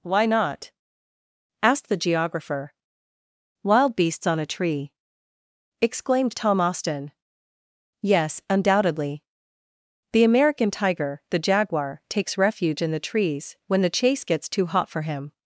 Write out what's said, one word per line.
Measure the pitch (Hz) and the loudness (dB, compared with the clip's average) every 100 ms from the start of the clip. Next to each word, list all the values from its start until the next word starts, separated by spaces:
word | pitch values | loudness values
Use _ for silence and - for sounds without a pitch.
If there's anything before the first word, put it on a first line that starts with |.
"Why | 175 196 | 0 0
not?" | 226 226 165 - - _ _ _ _ _ _ _ _ _ | 2 2 0 -4 -14 _ _ _ _ _ _ _ _ _
asked | 220 277 _ | 0 0 _
the | 185 | -2
geographer. | 175 165 165 165 - 143 143 _ _ _ _ _ _ _ _ _ | 0 0 0 -4 -6 -6 -6 _ _ _ _ _ _ _ _ _
"Wild | 196 220 277 | 2 4 4
beasts | 226 165 - | 2 0 0
on | 180 165 | -2 -2
a | |
tree!" | 151 - 175 143 139 _ _ _ _ _ _ _ _ _ | -2 -2 -2 -2 -6 _ _ _ _ _ _ _ _ _
exclaimed | 226 - - 254 254 | -2 -2 -2 0 0
Tom | - 220 196 | -2 0 2
Austin. | 175 180 - 147 147 _ _ _ _ _ _ _ _ _ | 0 -2 -6 -6 -8 _ _ _ _ _ _ _ _ _
"Yes, | 196 185 156 - - | 2 2 2 -6 -2
undoubtedly. | 196 196 196 190 156 147 147 _ _ _ _ _ _ _ _ _ | 0 4 2 2 -2 -6 -6 _ _ _ _ _ _ _ _ _
The | 226 | 4
American | 226 233 294 285 214 | 6 6 2 2 -2
tiger, | - 196 175 143 139 _ | 0 -2 -2 -4 -6 _
the | 175 | -4
jaguar, | 165 196 214 160 139 - _ | 0 0 0 -2 -4 -8 _
takes | 214 190 - | -6 -4 0
refuge | 196 - 165 147 | 0 2 -2 0
in | 165 | -2
the | 156 | -4
trees, | - 220 185 143 - - _ | -4 -2 -2 -4 -10 -20 _
when | 190 | 0
the | 185 | 0
chase | - 254 277 | 2 0 0
gets | - 160 - | -2 -4 -2
too | - 180 | -4 0
hot | 185 - | -2 -2
for | 160 | -6
him. | 156 143 143 _ _ | -6 -6 -10 _ _